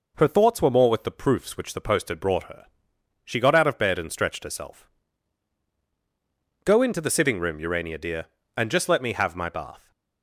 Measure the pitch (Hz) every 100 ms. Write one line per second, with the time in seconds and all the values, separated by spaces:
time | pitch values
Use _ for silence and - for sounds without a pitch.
0 | _ - 151 - 226 226 151 123 123 110
1 | - - 139 110 - - - - - 98
2 | - 85 98 90 - - - _ _ _
3 | _ _ - 123 127 160 151 - 101 87
4 | 80 - 92 - 87 - 73 - _ _
5 | _ _ _ _ _ _ _ _ _ _
6 | _ _ _ _ _ _ - 220 254 170
7 | 147 - 143 101 85 76 82 87 82 78
8 | 82 80 - _ _ - 113 170 - 165
9 | 123 104 95 87 85 87 - - _ _
10 | _ _